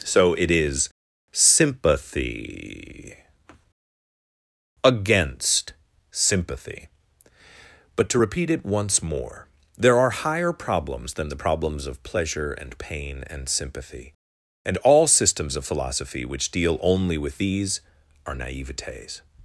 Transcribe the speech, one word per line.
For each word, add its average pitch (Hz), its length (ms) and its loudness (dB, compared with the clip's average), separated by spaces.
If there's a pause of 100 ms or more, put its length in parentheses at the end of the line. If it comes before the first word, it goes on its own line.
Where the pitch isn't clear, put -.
So 90 300 6
it 82 160 0
is 73 400 2 (420)
sympathy - 1800 0 (1700)
AGAINST 101 920 2 (360)
sympathy! - 800 -4 (1040)
But - 140 0
to 127 100 2
repeat 139 320 2
it 160 160 -2
once 101 380 0
more, 71 460 -6 (280)
there 120 220 6
are 127 120 4
higher 170 420 -2
problems 71 600 -4
than 76 140 -4
the 71 80 -8
problems 76 520 -2
of 64 160 -12
pleasure 78 480 -4
and 64 260 -12
pain 71 500 -10
and 67 220 -10
sympathy; 65 640 -8 (500)
and 95 140 -2
all 147 300 6
systems 82 500 2
of 71 80 -6
philosophy 67 600 -6
which 67 260 -6
deal 85 320 2
only 90 340 4
with 71 220 -6
these 98 420 -2 (460)
are 69 100 -8
naivetes. 67 840 -10 (220)